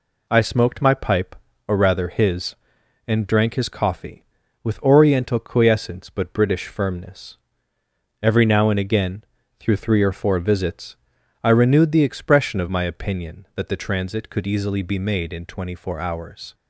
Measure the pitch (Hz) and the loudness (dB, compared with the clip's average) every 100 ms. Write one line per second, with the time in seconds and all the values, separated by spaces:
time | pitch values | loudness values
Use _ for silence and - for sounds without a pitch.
0 | _ _ _ 117 110 123 120 - 135 135 | _ _ _ 0 2 0 0 2 0 0
1 | - 92 - - _ _ - 98 98 90 | 0 -2 -2 -14 _ _ -4 2 2 2
2 | 90 - 104 87 - - _ _ _ _ | -4 0 0 0 -8 -14 _ _ _ _
3 | - 110 101 110 113 131 120 - 101 90 | -4 -4 0 0 2 -2 -6 -2 -2 -2
4 | - - _ _ _ _ 113 - 139 143 | -12 -18 _ _ _ _ -6 -2 4 6
5 | 151 135 127 120 - 123 113 107 - 90 | 6 4 -2 -6 -2 2 4 2 -2 -14
6 | - - 90 - 101 92 - - 98 90 | -12 -8 -6 0 0 0 -6 -6 -4 -4
7 | 95 - - - _ _ _ _ _ _ | -12 -18 -20 -20 _ _ _ _ _ _
8 | _ _ 110 110 113 104 107 101 98 104 | _ _ 2 4 4 4 4 0 0 0
9 | 92 101 _ _ _ _ - 101 - 110 | -2 -8 _ _ _ _ -2 -2 2 2
10 | 98 90 104 90 90 101 90 - - - | 2 0 -2 0 0 0 -2 -6 -20 -20
11 | _ _ _ _ 113 113 123 143 160 156 | _ _ _ _ 2 4 4 4 4 2
12 | 139 - - 143 - 98 87 92 87 - | 0 -4 2 2 2 -4 -2 -2 -4 -4
13 | - 92 87 - - - 95 98 - 95 | -6 -6 -8 -14 -12 -10 -6 -6 -4 -4
14 | 95 110 - - 98 101 101 101 90 95 | -4 -8 -6 -6 -4 -4 -2 -4 -4 -4
15 | 98 101 82 85 85 - 90 90 - 80 | -2 -4 -4 -10 -12 -10 -8 -8 -8 -6
16 | 87 85 82 - - _ | -6 -8 -12 -18 -20 _